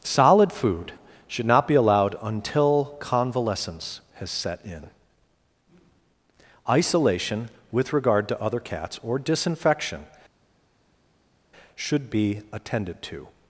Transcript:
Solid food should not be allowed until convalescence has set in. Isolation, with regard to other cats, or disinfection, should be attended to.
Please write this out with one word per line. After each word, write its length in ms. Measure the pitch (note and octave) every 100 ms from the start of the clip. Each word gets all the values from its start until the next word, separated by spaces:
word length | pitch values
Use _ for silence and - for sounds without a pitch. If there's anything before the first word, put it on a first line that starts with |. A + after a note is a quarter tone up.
Solid 500 | - - C3+ G3 G3
food 420 | - A#2 E2+ E2+ - - - _
should 180 | -
not 220 | A#2 B2 -
be 80 |
allowed 400 | C#3+ A2 G2+ G2+ G#2
until 760 | G#2+ G#2+ - D3+ D3 D3 C3+ -
convalescence 1000 | - B2 B2+ B2 A2+ F#2+ - E2 - - _
has 140 | - F#2+
set 300 | - F#2 F2
in. 220 | G#2+ E2 D#2 _ _ _ _ _ _ _ _ F3 _ _ _ _ _ _ - _ -
Isolation, 800 | B2+ F3+ E3+ C3 F2+ - G#2+ A#2 - _
with 220 | A#2 B2+
regard 340 | D3 B2 G#2 G#2
to 140 | A#2
other 180 | G#2+ A#2+
cats, 400 | - E2 E2 -
or 140 | A#2 C3
disinfection, 880 | C3+ D#3+ F3 E3 D#3+ D3+ - D#2 D2+ - _ _ _ _ _ _ _ _ _ _ _ _ _ - -
should 340 | - - D3 B2
be 320 | G#2+ G#2 G#2 -
attended 480 | G#2+ - A#2 F#2 E2+
to. 240 | - D#2 B1 _